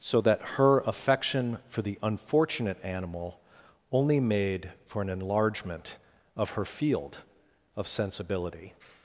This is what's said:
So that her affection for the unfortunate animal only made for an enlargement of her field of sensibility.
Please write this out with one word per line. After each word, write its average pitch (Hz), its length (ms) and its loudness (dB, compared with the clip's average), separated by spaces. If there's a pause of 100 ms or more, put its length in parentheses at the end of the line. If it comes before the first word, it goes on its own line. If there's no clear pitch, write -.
So - 180 4
that 107 200 4 (160)
her 139 220 8
affection 123 800 0 (100)
for 110 140 -4
the 101 180 -4
unfortunate 110 840 0
animal 90 560 -8 (520)
only 143 280 2
made 98 520 0 (160)
for 104 160 -4
an 95 60 -4
enlargement 95 920 -2 (360)
of 107 160 -2
her 104 140 -4
field 95 540 -2 (600)
of 101 100 -4
sensibility. 92 880 -4 (300)